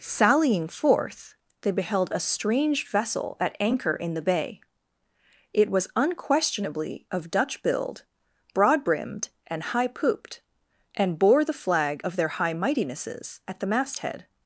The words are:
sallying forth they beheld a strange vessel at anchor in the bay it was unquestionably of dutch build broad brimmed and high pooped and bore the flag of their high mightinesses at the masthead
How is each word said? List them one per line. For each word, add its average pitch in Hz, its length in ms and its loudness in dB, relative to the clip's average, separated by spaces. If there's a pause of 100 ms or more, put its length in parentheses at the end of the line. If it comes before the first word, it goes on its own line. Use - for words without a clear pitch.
sallying 226 640 2
forth - 680 0 (260)
they 214 80 0
beheld 185 420 0
a - 80 -2
strange 277 680 -2
vessel - 520 -4
at - 200 -2
anchor 214 360 0
in 170 200 -6
the 160 80 -4
bay 175 360 -2 (960)
it 208 160 4
was 190 260 0
unquestionably 214 1160 -2
of 170 180 -6
dutch 240 320 0
build - 420 -2 (520)
broad 262 280 4
brimmed 151 460 -2 (200)
and 160 140 -6
high 247 260 -2
pooped - 520 -2 (560)
and 180 240 0
bore 247 240 8
the 311 80 0
flag 151 520 0
of 170 120 -4
their 170 120 2
high 165 260 -2
mightinesses 180 920 -4
at 170 120 -10
the - 60 -4
masthead 233 640 -4 (180)